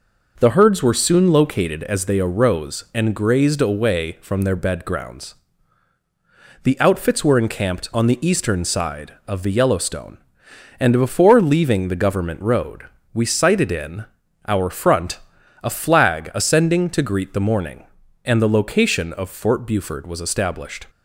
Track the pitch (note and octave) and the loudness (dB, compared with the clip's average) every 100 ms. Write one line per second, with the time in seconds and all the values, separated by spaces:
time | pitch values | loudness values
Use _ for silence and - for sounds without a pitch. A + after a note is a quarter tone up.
0 | _ _ _ - A#2+ A2+ G#3+ G3 B2 A2+ | _ _ _ 0 2 6 4 6 0 0
1 | - F3 F#3 D3+ D3+ - E2+ D#2 - G2+ | 2 4 4 4 2 0 -4 -4 -4 -4
2 | F2+ G2 F2+ F#2 B2 E2+ C#2+ - - A#2 | 0 0 0 2 2 2 -4 -12 -8 -4
3 | A2 G#2 G#2 C3 C#3+ D3 A2+ G#2 A2+ F2 | -2 0 0 2 0 0 -2 0 0 0
4 | D#2+ - - G2 G2 F#2 F#2 F2+ - E2+ | -4 -10 -6 -2 -2 -2 -4 -6 -6 -8
5 | B1+ B1+ - _ _ _ _ _ _ _ | -8 -16 -18 _ _ _ _ _ _ _
6 | _ _ _ _ - - B2+ C3+ D3+ F#3 | _ _ _ _ -20 -4 -2 2 2 2
7 | - A#3+ D3+ B2+ A2 - G2 F2+ - A#2 | -2 0 2 2 0 -2 -4 -4 -6 0
8 | A#2 B2 E3+ F3+ - F#2 F2 F#2+ D#2+ D2 | 0 0 0 -2 -2 -2 -2 -4 -4 -8
9 | D2+ - - G2 G2 G2+ C3 F#2 - D#2 | -16 -18 -10 -6 -2 0 2 0 -2 -8
10 | G#1+ - _ _ _ - - - B2+ B2 | -14 -20 _ _ _ -20 -20 0 2 2
11 | B2+ - F3+ A#3+ D#3+ D#3 D#3 G2+ F#2 F2+ | 0 4 6 8 6 2 2 0 0 0
12 | G2 F#2 E2+ D#2+ G#2 A#2 D2+ - - _ | 0 0 -6 -4 -2 -2 -2 -12 -20 _
13 | _ A2+ A#2 - D#3+ G3+ A2 E2 C#2+ F#2 | _ -4 -4 2 2 2 0 -4 -8 -12
14 | - _ _ _ - G2+ F2+ - F3+ A2+ | -16 _ _ _ -4 -2 -2 0 2 2
15 | F2 - - _ _ _ A#2 - - D#3+ | 0 -12 -16 _ _ _ -8 -6 0 4
16 | A2+ D#2+ D#2+ G#2+ - D#3 E3 F3 F3 E3 | 4 0 -8 -6 0 2 2 0 0 -2
17 | B2+ G2 F#2 G2 G2+ A2 D#2+ B1 - _ | -2 -2 -2 -2 0 0 -4 -12 -20 _
18 | _ _ - A#2 A2 G#2+ G2+ - A3+ - | _ _ 0 2 4 2 2 0 2 0
19 | E2 F2+ F#2+ - G#2+ B2+ A2+ G#2 - D2 | -6 -8 -10 -4 0 0 -2 -4 -4 -12
20 | D#2 E2+ F2 - F#2 D#2+ D2 - - _ | -10 -10 -6 -2 -4 -4 -12 -16 -18 _